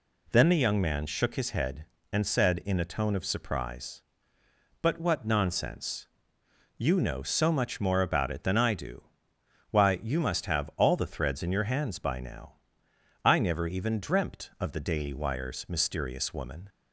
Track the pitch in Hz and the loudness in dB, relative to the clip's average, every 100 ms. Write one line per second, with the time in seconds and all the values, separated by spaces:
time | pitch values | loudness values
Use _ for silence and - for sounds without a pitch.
0 | _ _ - 113 160 175 117 104 87 73 | _ _ 2 6 6 6 4 4 2 0
1 | 76 - 120 - - 82 65 67 - _ | -2 -2 -2 -2 -4 -2 -2 -4 -14 _
2 | _ 101 101 - 98 87 98 92 85 - | _ -2 0 2 2 2 0 -2 -2 -2
3 | 107 101 - - - 69 60 62 - - | 0 -2 -4 -8 -4 -4 -4 -8 -12 -16
4 | _ _ _ _ _ _ _ _ 165 165 | _ _ _ _ _ _ _ _ -2 0
5 | 170 151 110 110 92 - 55 53 - - | 0 0 2 2 2 0 -6 -8 -10 -10
6 | - _ _ _ _ _ _ _ 123 190 | -14 _ _ _ _ _ _ _ 0 2
7 | 107 67 69 - 160 156 120 - 98 92 | 0 -2 -4 0 2 2 -2 -2 2 2
8 | 92 76 65 67 92 104 120 101 62 - | 2 0 0 -2 0 2 2 -2 -8 -14
9 | _ _ _ _ _ _ _ 104 98 95 | _ _ _ _ _ _ _ 6 6 4
10 | 110 156 131 87 - 76 71 - 113 165 | 0 0 0 -2 0 0 0 4 4 4
11 | 85 - 73 69 87 95 104 131 139 - | -2 0 0 0 -2 0 0 -2 -2 -4
12 | 73 64 64 55 - _ _ _ _ _ | -4 -4 -8 -12 -16 _ _ _ _ _
13 | _ _ - 160 98 80 85 92 107 110 | _ _ 2 2 2 0 -2 -2 -2 -4
14 | - - - - - _ 85 80 73 78 | 0 -2 -2 -10 -18 _ -4 -4 -2 -2
15 | 73 67 73 65 65 - - 85 - 85 | -2 -4 -4 -4 -6 -8 -6 -2 -2 -2
16 | 65 65 - 76 64 76 98 _ _ | -6 -6 -6 -6 -8 -10 -14 _ _